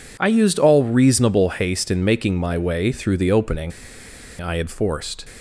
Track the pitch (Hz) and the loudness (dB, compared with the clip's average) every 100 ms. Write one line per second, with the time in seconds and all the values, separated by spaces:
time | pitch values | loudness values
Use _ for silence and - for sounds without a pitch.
0 | - - 190 226 214 165 147 147 120 120 | -20 -4 0 2 2 4 4 4 4 4
1 | 131 123 120 101 90 - 92 92 - 92 | 4 4 2 2 0 0 -4 -2 -2 -2
2 | 95 117 104 90 87 85 87 85 104 127 | 0 0 0 -2 -2 -2 -2 -2 -2 -2
3 | - 92 90 107 110 80 80 - - - | -2 0 2 2 0 -6 -8 -12 -18 -20
4 | - - - - 85 85 80 - 104 76 | -20 -20 -20 -12 -6 -4 -6 -4 -4 -4
5 | - - - - | -10 -14 -18 -20